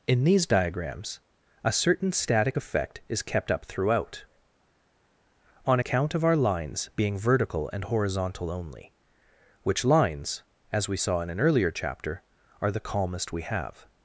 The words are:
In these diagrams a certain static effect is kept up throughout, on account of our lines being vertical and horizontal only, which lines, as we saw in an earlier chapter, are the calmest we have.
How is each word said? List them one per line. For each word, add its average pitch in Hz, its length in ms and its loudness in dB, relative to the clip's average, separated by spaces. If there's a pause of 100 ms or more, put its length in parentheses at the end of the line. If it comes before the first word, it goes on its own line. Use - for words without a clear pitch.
In 127 160 4
these 180 240 4
diagrams 90 720 0 (440)
a 113 80 0
certain 185 400 0
static 117 460 0
effect - 540 -4
is 113 120 -4
kept - 300 -4
up 82 160 -2
throughout, 101 600 -2 (1400)
on 127 140 4
account 127 360 0
of 165 120 0
our 165 100 4
lines 95 640 0
being 101 200 0
vertical 107 560 0
and 95 120 -6
horizontal 95 640 -2
only, 82 420 -10 (720)
which 95 220 0
lines, 104 580 2 (300)
as 104 160 0
we 98 80 -2
saw 90 240 0
in 85 100 -4
an 87 80 -6
earlier 123 320 4
chapter, 76 540 -6 (360)
are 101 120 0
the 107 80 -2
calmest 92 520 -4
we 85 100 -4
have. 78 440 -8 (180)